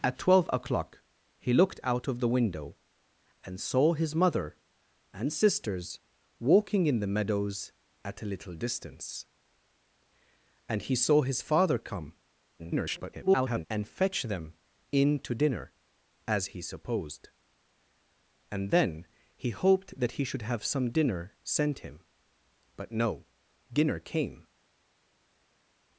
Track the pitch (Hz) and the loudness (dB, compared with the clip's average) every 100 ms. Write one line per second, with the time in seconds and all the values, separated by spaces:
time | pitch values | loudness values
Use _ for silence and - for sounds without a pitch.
0 | 127 - - 185 160 120 - 107 82 - | 0 0 4 4 4 -4 0 -2 -2 -12
1 | _ _ _ _ - 123 165 - 127 123 | _ _ _ _ 2 4 4 2 -2 -2
2 | - 123 120 127 113 85 80 - _ _ | -2 0 2 4 2 0 -8 -12 _ _
3 | _ _ _ _ - 92 - 127 156 151 | _ _ _ _ -12 -8 -2 2 4 2
4 | 156 151 180 110 76 - _ _ _ _ | 0 2 2 2 -4 -10 _ _ _ _
5 | _ 92 131 - 214 - 113 92 87 - | _ -4 -4 4 2 4 -2 -4 -6 -14
6 | _ _ _ _ 120 190 208 202 160 120 | _ _ _ _ 4 4 4 2 2 2
7 | 101 101 104 101 101 101 - _ _ _ | 0 0 2 0 0 -6 -12 _ _ _
8 | 98 - 107 95 98 82 120 - 78 67 | -10 -6 -6 -6 -8 -6 -4 -6 -10 -12
9 | - - - _ _ _ _ _ _ _ | -12 -12 -14 _ _ _ _ _ _ _
10 | _ _ _ _ _ _ - 110 - 127 | _ _ _ _ _ _ -6 -4 -2 0
11 | - 151 135 127 - 156 185 123 - 95 | 4 4 2 -4 0 2 4 0 -2 -8
12 | 73 - _ _ _ _ 82 135 80 - | -8 -14 _ _ _ _ -4 -2 -2 -6
13 | 90 - - 185 131 117 80 107 104 - | -8 -4 2 2 2 -2 -2 -4 -4 -2
14 | 190 - 113 95 82 - _ _ _ 139 | -2 0 -4 -4 -6 -14 _ _ _ 2
15 | 143 147 - 117 151 98 65 _ _ _ | 4 2 -2 0 0 0 -8 _ _ _
16 | _ _ - 107 - 95 - 82 - 113 | _ _ -2 -2 -2 -8 -10 -10 -4 -4
17 | 78 - - _ _ _ _ _ _ _ | -4 -12 -18 _ _ _ _ _ _ _
18 | _ _ _ _ _ 101 98 170 117 78 | _ _ _ _ _ -6 0 2 2 -4
19 | 92 _ _ _ 123 104 190 190 - - | -14 _ _ _ -6 0 2 2 0 -4
20 | 123 - 135 131 107 120 - 139 123 151 | -4 -2 -4 -4 -4 -4 -2 -2 0 2
21 | 143 90 85 _ - - 151 139 76 73 | 2 0 -6 _ -6 0 0 -2 -10 -16
22 | _ _ _ _ _ _ _ - 98 113 | _ _ _ _ _ _ _ -12 -6 0
23 | 113 76 - _ _ _ _ 120 156 87 | 0 -2 -10 _ _ _ _ 0 2 0
24 | - 160 104 - - _ _ _ _ _ | -4 -2 -2 -6 -20 _ _ _ _ _
25 | _ _ _ _ _ _ _ _ _ | _ _ _ _ _ _ _ _ _